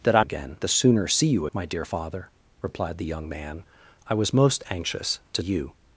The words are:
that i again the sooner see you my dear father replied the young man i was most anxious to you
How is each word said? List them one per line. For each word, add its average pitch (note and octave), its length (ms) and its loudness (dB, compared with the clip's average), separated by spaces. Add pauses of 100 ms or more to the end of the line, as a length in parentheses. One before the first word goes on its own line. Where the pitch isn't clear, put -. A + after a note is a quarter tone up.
that A2 120 4
i G#2+ 80 8
again D2 400 -4
the F#2 80 -2
sooner A2+ 380 4
see - 220 2
you F2+ 220 2
my F#2 140 -4
dear D#2+ 180 -6
father E2 500 -6 (300)
replied E2+ 380 -6
the F2+ 60 -6
young D#2 240 -6
man D2+ 340 -10 (460)
i A2 60 2
was G#2+ 200 0
most C3+ 340 4
anxious - 520 -6 (120)
to - 120 -4
you E2+ 340 -2 (240)